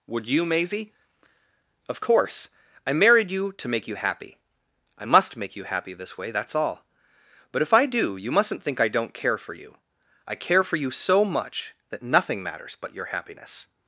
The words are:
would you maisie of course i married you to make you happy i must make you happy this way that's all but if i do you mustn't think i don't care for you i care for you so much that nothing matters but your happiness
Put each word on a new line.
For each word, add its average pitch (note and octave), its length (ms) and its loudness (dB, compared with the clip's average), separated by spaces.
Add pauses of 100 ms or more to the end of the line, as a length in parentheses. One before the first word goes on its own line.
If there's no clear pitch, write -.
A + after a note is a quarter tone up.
would A2 200 -4
you D3 180 2
maisie E3+ 480 -2 (960)
of B2 100 -6
course - 500 2 (360)
i C3+ 80 0
married G#3 380 6
you F#3+ 220 -4
to - 140 -10
make A#2 200 -2
you G#2+ 80 -6
happy - 420 -4 (600)
i G#2 80 -10
must D3+ 340 4
make G#2 180 -8
you G2 80 -10
happy F#2 300 -6
this F2+ 240 -12
way F#2 140 -8
that's G#2 240 -6
all C#3+ 300 -2 (680)
but C3 100 0
if D3+ 120 4
i A#3+ 120 6
do G#3+ 320 -2
you G2+ 140 -6
mustn't G3 320 0
think C3+ 180 -2
i A2+ 80 4
don't A2+ 240 0
care A#2 240 0
for - 160 -14
you D2+ 240 -16 (500)
i G#2+ 80 -6
care F#3 280 2
for F#3 140 -2
you C#3 140 -2
so G3 340 4
much - 480 -4 (160)
that - 140 -10
nothing B2 400 2
matters E2 360 -10
but - 140 -10
your F#2 120 -8
happiness - 600 -10 (200)